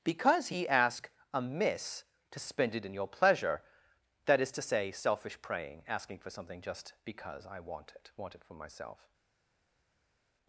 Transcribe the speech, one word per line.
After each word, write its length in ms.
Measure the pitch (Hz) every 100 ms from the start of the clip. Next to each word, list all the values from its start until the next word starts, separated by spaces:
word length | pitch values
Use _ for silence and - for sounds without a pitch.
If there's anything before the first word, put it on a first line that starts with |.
"because 480 | - 160 269 339 254
ye 160 | 185 170
ask 420 | 135 123 - - _ _
amiss 680 | 135 123 147 196 85 - - - _ _
to 80 | 135
spend 360 | - - 123
it 100 | 110
in 80 | 101
your 140 | 98 98
pleasure." 540 | - 190 156 92 76 - _ _ _ _ _
That 160 | - 139
is 100 | 131
to 80 | -
say 300 | - 110 98
selfish 500 | - 120 107 107 -
praying; 420 | - 95 73 73 -
asking 320 | 107 - 95
for 100 | 92
something 320 | 104 87 90
just 320 | 95 87 - -
because 400 | - 107 92 71
I 140 | 95 98
want 340 | 85 78 -
it; 160 | - - -
want 180 | 95
it 80 | 85
for 100 | _
myself. 540 | 82 76 - 57 - _ _ _ _ _ _ _ _ _ _ _ _ _ _